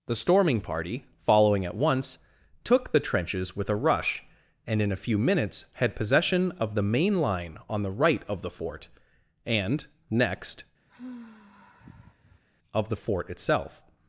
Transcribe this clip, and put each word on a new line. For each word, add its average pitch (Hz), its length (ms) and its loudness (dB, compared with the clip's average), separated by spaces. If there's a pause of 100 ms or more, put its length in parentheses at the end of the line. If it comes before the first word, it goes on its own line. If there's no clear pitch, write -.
The 120 80 -2
storming 170 460 4
party, 85 440 -6 (140)
following 107 440 6
at 90 120 -6
once, 135 420 0 (460)
took 254 280 2
the 151 80 4
trenches 92 560 -2
with 98 140 -2
a 107 60 2
rush, 117 480 0 (420)
and 110 160 0
in 101 100 0
a 95 120 -4
few 107 160 0
minutes 131 460 0 (100)
had 120 200 -2
possession 170 580 0
of 110 200 -4
the 107 80 0
main 156 400 2
line 87 380 -2 (100)
on 104 140 -2
the 98 80 -2
right 127 360 0
of 98 140 -6
the 90 80 -8
fort, 78 380 -10 (580)
and, 113 400 -2 (240)
next, 110 540 -2 (2000)
of 107 160 -2
the 110 60 0
fort 95 340 -4
itself. 90 540 -2 (260)